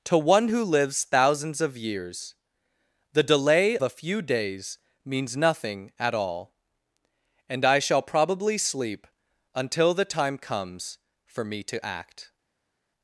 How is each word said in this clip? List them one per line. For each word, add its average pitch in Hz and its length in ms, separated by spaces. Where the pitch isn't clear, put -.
To 175 120
one 190 300
who 226 180
lives 143 400
thousands 143 560
of 143 160
years 98 580
the 151 100
delay 156 600
a 127 80
few 196 320
days 104 560
means 131 320
nothing 110 640
at 120 160
all, 95 400
and 131 160
I 135 140
shall 139 240
probably 190 540
sleep 120 500
until 160 400
the 190 120
time 139 320
comes 92 600
for - 180
me 107 200
to - 200
act." - 480